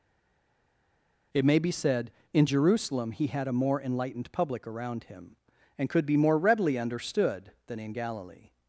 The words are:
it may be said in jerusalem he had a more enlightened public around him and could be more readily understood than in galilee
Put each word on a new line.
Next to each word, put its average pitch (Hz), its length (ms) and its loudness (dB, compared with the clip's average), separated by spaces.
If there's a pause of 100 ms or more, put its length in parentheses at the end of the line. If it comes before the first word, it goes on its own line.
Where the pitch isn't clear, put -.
(1300)
it 139 120 2
may 147 140 6
be 170 120 0
said 127 400 -2 (220)
in 151 120 6
jerusalem 139 680 2
he 151 140 -2
had 135 200 -4
a 131 60 -2
more 135 280 0
enlightened 127 520 -4
public 139 340 -2
around 117 380 -8
him 92 320 -18 (400)
and 139 120 -2
could 165 160 2
be 147 120 2
more 156 200 4
readily 180 400 2
understood 117 760 -4 (140)
than 113 120 -8
in 110 140 -10
galilee 107 580 -10 (180)